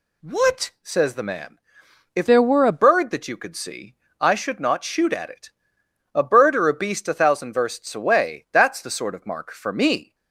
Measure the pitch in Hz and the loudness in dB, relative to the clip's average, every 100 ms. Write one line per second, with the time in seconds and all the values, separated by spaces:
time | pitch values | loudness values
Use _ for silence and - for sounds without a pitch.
0 | _ _ 160 330 508 - - _ - 180 | _ _ -10 0 0 0 -12 _ -6 0
1 | 143 123 101 90 69 _ _ _ _ _ | 0 -2 -8 -8 -12 _ _ _ _ _
2 | _ - 180 240 240 285 262 156 247 359 | _ -4 4 4 4 2 2 6 4 4
3 | 269 - - 117 - 82 - 64 - _ | 0 -6 -8 -12 -12 -12 -14 -14 -18 _
4 | _ _ 156 214 - 208 117 165 - - | _ _ 0 0 -4 -4 -2 -2 -4 -2
5 | 330 117 82 - - _ _ _ _ _ | -2 -2 -8 -16 -20 _ _ _ _ _
6 | _ 147 135 226 285 269 160 147 202 202 | _ -4 4 4 6 4 0 0 -4 -4
7 | - 160 156 143 127 120 117 - - 110 | -6 0 2 2 -2 -4 -4 -6 -12 -6
8 | 120 220 87 73 _ 165 254 - 123 - | 0 0 0 -8 _ 2 2 0 -12 -6
9 | 110 92 - 80 - - 104 101 294 156 | -6 -8 -10 -12 -12 -8 -6 0 0 -2
10 | - _ _ | -8 _ _